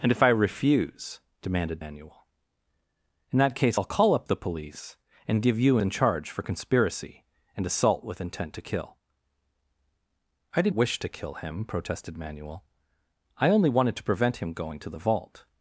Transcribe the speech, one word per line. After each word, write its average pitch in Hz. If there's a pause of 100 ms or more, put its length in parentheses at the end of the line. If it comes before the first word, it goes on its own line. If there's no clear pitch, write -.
"And 120
if -
I 127
refuse?" 113 (240)
demanded 85
Manuel. 76 (1040)
"In 131
that 135
case 120
I'll 98
call 202
up -
the 95
police 78 (300)
and 110
give 117
you 131
in 98
charge 95
for -
conspiracy - (320)
and 95
assault -
with -
intent 87
to -
kill." - (1600)
"I 170
did 196
wish 113
to 87
kill 73
him," 85
protested 82
Manuel, 78 (720)
"I 147
only 202
wanted 123
to -
prevent 120
him 82
going 78
to -
the 78
vault." 98 (160)